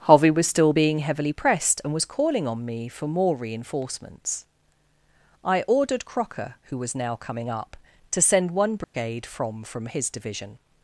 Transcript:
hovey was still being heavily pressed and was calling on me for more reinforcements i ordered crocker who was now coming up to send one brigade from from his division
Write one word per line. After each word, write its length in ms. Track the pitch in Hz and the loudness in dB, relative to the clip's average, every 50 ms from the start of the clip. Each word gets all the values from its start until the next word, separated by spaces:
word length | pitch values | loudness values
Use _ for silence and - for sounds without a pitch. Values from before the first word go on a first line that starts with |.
| - | 10
hovey 260 | - 156 143 156 160 | 10 10 10 10 6
was 160 | 156 160 165 | 4 4 0
still 260 | - - - 160 151 | 2 4 4 4 6
being 280 | 147 160 156 156 151 151 | 6 4 4 4 2 0
heavily 340 | 143 156 151 151 147 147 | -2 -2 -2 -2 -2 -4
pressed 500 | 151 - - 285 233 160 - - - - - | -4 0 2 2 2 2 0 -2 -2 -2 -2
and 80 | 147 | -4
was 140 | 151 160 - | -2 -2 -4
calling 400 | - - - 294 330 302 226 156 | -4 0 0 0 2 2 0 -2
on 180 | 123 113 113 120 | -2 -4 -4 -6
me 240 | 120 117 113 117 | -6 -6 -6 -8
for 200 | 120 - - 151 | -10 -8 -6 -6
more 280 | 151 160 180 190 185 156 | -4 0 2 2 2 2
reinforcements 1080 | 123 123 110 113 113 117 - - 143 131 123 - - - 98 - - _ - - - - _ _ _ _ _ _ _ _ _ _ _ _ _ _ _ _ _ _ _ - | 0 -4 -6 -6 -8 -8 -6 -6 -6 -4 -6 -8 -12 -12 -18 -18 -10 _ -8 -8 -8 -10 _ _ _ _ _ _ _ _ _ _ _ _ _ _ _ _ _ _ _ -2
i 200 | 180 185 185 - | 0 0 0 2
ordered 400 | - 233 277 277 269 262 247 - | 2 2 2 4 2 -2 -4 -4
crocker 500 | - - 247 226 - - - 104 123 117 _ _ - | -6 -4 -4 -4 -4 -6 -10 -10 -10 -12 _ _ -10
who 80 | 143 | -8
was 160 | 123 123 120 - | -8 -6 -6 -4
now 220 | 135 123 120 117 | -4 -4 -4 -4
coming 340 | - - - 120 117 117 120 | -6 -8 -10 -8 -6 -6 -6
up 260 | 113 110 - _ - - _ _ _ _ - _ | -6 -6 -8 _ -16 -20 _ _ _ _ -12 _
to 100 | - 185 | -2 0
send 300 | 170 - 214 185 185 175 | 2 4 4 4 2 2
one 240 | 170 190 202 214 220 | 0 0 0 0 0
brigade 500 | 208 - _ _ 131 117 113 113 120 - | -6 -8 _ _ -6 -6 -4 -6 -8 -10
from 380 | - - - 131 113 110 110 110 | -12 -8 -6 -6 -6 -6 -10 -14
from 240 | - - 123 110 | -10 -10 -8 -8
his 240 | 113 - 143 127 - | -6 -6 -4 -4 -4
division 500 | - 113 - 110 101 - 101 101 110 - _ _ _ _ | -8 -8 -8 -8 -8 -8 -12 -14 -16 -20 _ _ _ _